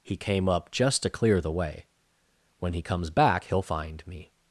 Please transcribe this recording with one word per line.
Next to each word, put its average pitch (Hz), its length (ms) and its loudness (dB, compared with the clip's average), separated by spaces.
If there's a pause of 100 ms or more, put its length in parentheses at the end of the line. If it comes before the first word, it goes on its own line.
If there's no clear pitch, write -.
He 98 160 -6
came 95 320 0
up 87 220 0
just 131 320 2
to - 80 -2
clear 107 300 4
the 80 100 -2
way." 82 340 -4 (720)
"When 87 160 -4
he 85 80 -2
comes 87 300 -4
back 104 340 4
he'll 92 200 -2
find 78 460 -6
me!" 85 240 -14 (200)